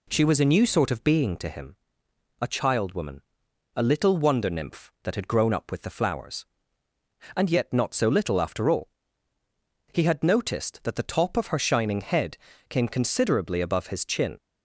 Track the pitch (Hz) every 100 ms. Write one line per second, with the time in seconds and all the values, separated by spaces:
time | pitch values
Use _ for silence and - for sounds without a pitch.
0 | _ - 151 143 139 165 233 175 139 -
1 | - 156 117 85 85 76 69 - _ _
2 | _ _ _ _ 123 - 135 123 98 92
3 | 76 69 _ _ _ _ _ - 120 151
4 | 196 180 147 131 98 82 73 - - _
5 | - 95 - 113 113 101 - 92 - -
6 | 107 73 - - - _ _ _ _ _
7 | _ _ - - 185 156 - 123 110 -
8 | 113 165 - 95 82 - 117 139 - _
9 | _ _ _ _ _ _ _ _ _ -
10 | 165 151 160 226 - 76 - - - -
11 | - - 175 - - 147 - 123 107 101
12 | - 170 87 - - - _ 131 120 127
13 | 120 - 247 123 87 87 87 92 - 92
14 | - - 110 58 _ _